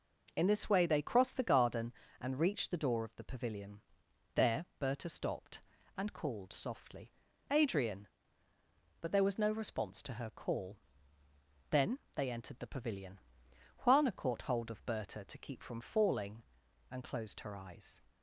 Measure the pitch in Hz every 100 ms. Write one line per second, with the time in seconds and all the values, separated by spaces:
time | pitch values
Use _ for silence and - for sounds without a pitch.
0 | _ _ - - 185 208 - 190 175 151
1 | - 240 262 - 240 139 123 117 117 -
2 | - - 147 131 175 208 - 165 143 117
3 | 113 - - 120 117 104 101 104 _ _
4 | _ _ _ - 123 117 175 _ 135 139
5 | 170 - 117 92 _ - - _ _ -
6 | 208 - 147 107 92 - 131 117 - 90
7 | 104 _ _ _ _ 294 302 151 117 98
8 | 101 _ _ _ _ _ _ _ _ _
9 | 165 196 196 196 214 214 220 - 101 -
10 | - 113 113 - - 131 95 104 _ _
11 | - _ _ _ _ _ _ 147 139 262
12 | _ - 135 120 - 127 120 139 120 98
13 | 92 95 - - - - - - - 277
14 | 285 - 131 117 - 120 117 110 - 110
15 | 101 110 98 - - 127 - 117 - 214
16 | 208 120 101 107 - _ _ _ _ 127
17 | - 127 110 - 107 101 95 90 - -
18 | _ _